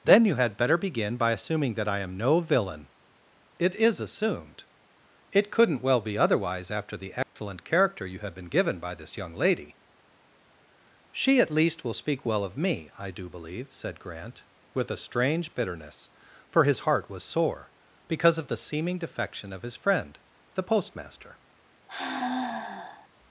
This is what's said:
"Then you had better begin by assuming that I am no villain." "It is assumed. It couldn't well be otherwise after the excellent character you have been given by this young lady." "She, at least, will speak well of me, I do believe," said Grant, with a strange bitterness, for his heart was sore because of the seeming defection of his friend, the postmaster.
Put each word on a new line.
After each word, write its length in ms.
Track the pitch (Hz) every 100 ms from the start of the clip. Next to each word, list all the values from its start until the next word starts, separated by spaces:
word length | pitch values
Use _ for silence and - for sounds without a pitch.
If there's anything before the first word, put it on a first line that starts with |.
"Then 220 | - 208
you 100 | 220
had 220 | 120 120 104
better 200 | 123 165
begin 380 | 185 123 104
by 160 | 120 117
assuming 440 | 113 - 160 139
that 120 | 107 104
I 120 | 101
am 180 | 92 92
no 220 | 120 165
villain." 500 | 156 139 95 76 73 _ _ _ _ _ _ _
"It 160 | 175
is 240 | 175 226 180
assumed. 640 | 107 - 214 110 76 - - _ _ _ _ _ _
It 200 | - -
couldn't 320 | - 226 135
well 180 | 131 123
be 160 | 107 104
otherwise 540 | 180 156 92 92 92
after 260 | 104 - 95
the 160 | 95
excellent 500 | - 131 - 104 92
character 440 | - 165 190 - 92
you 120 | 92
have 140 | 101
been 160 | 92 87
given 300 | 147 180 92
by 160 | 87
this 200 | 87 78
young 200 | - 90
lady." 420 | 85 175 170 73 _ _ _ _ _ _ _ _ _ _ _ _ _ _
"She, 280 | - 262 269
at 120 | 202
least, 320 | 151 165 -
will 100 | 120
speak 320 | 110 - 139
well 180 | 120 107
of 140 | 98 107
me, 320 | 185 107 78 -
I 140 | 98
do 180 | 90 90
believe," 440 | 87 82 92 135
said 260 | - 104 87
Grant, 440 | 92 82 101 - _ _ _
with 160 | 131 117
a 80 | 101
strange 560 | - 120 127 165 165
bitterness, 560 | - 101 85 76 - - _ - - _
for 140 | 170
his 160 | 139 135
heart 300 | - 127 -
was 140 | 95
sore 480 | - 160 156 73 - _ _ _ -
because 300 | 156 170 156
of 100 | 143
the 100 | 117
seeming 400 | - 151 170 180
defection 560 | 165 - 104 - 98
of 100 | 95
his 120 | 117
friend, 420 | - 196 175 73 - _ _ _
the 80 | -
postmaster. 760 | 180 220 - - 71 - - - _ _ _ _ _ - 269 262 247 254 247 226 - 196 - - - _ _